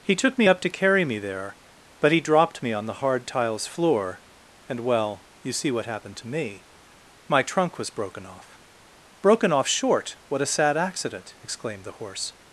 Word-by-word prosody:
He 195 Hz, -, +2 dB
took 265 Hz, +6 st, +2 dB
me 220 Hz, -6 st, +7 dB
up 185 Hz, -1 st, +6 dB
to 180 Hz, -, 0 dB
carry 195 Hz, +1 st, +4 dB
me 115 Hz, -6 st, -3 dB
there, 100 Hz, -1 st, -8 dB, 0.4 s
but 150 Hz, -, +5 dB
he 165 Hz, 0 st, +5 dB
dropped 155 Hz, +1 st, +3 dB
me 120 Hz, -, -2 dB
on 105 Hz, -1 st, -4 dB
the 110 Hz, -, -7 dB
hard, 130 Hz, -2 st, -1 dB
tiles 115 Hz, -4 st, -2 dB
floor 100 Hz, -, -1 dB, 0.4 s
and 130 Hz, -3 st, -6 dB
well, 110 Hz, -5 st, -1 dB
you 130 Hz, -, -6 dB
see 125 Hz, -, -1 dB
what 115 Hz, -3 st, -3 dB
happened 105 Hz, -3 st, -9 dB
to 115 Hz, -, -12 dB
me. 115 Hz, -, -6 dB, 0.6 s
My -, -, +4 dB
trunk 180 Hz, -2 st, -1 dB
was -, -, -5 dB
broken -, -, -9 dB
off -, -, -20 dB, 0.6 s
broken 215 Hz, +1 st, +5 dB
off 135 Hz, -2 st, +3 dB
short!" 260 Hz, -1 st, +1 dB
"What 140 Hz, 0 st, -2 dB
a -, -, +1 dB
sad 150 Hz, 0 st, +3 dB
accident!" 185 Hz, +2 st, -4 dB
exclaimed -, -, -8 dB
the -, -, -13 dB
Horse. -, -, -7 dB
135 Hz, 190 wpm, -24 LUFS, 110-180 Hz, 0.6 s, me